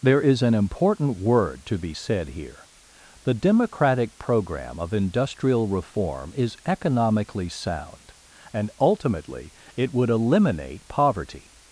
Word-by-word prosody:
There 135 +2 +6
is 135 -4 +4
an 120 -2 +4
important 145 - +1
word 95 - +2
to 105 - -2
be 80 -2 -8
said 75 - -4
here. - - -14 0.6
The 130 - +3
democratic 145 - +2
program 95 - -3
of 85 +4 -7
industrial 115 +3 0
reform 80 -7 -4
is 120 -4 -1
economically 110 - 0
sound, - - -8 0.4
and 105 0 -3
ultimately - - 0 0.2
it 130 +2 -1
would 125 -1 +2
eliminate 115 - +2
poverty. 145 -2 -1
115 Hz, 125 wpm, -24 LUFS, 100-135 Hz, 0.6 s, There